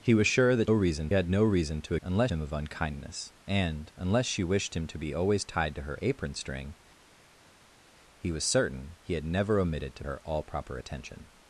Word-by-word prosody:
He 120 - +7
was 105 -1 +6
sure 125 +3 +6
that 110 -2 +3
reason 85 -8 +3
had 95 -3 +3
no 100 +3 +4
reason 85 -8 +3
to 85 +2 -2
unless 100 +8 +1
him 80 -9 -2
of 75 0 -7
unkindness; 75 -2 -6
and, 85 -6 -1
unless 115 +7 +1
she 100 - 0
wished 100 +2 0
him 80 -2 -2
to 80 - -10
be 75 -1 -5
always 95 +6 +2
tied 80 -4 -1
to 75 - -9
her 70 0 -8
apron 70 - -2
string, 70 +2 -7 1.4
he 85 - -4
was 80 -2 -3
certain 65 +5 +2
he 90 - -3
had 75 0 -5
never 100 +5 +2
omitted 75 -8 -1
to - - -12
her - - -7
all 75 -1 -3
proper - - -8
attention. - - -12
85 Hz, 200 wpm, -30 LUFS, 75-100 Hz, 1.4 s, He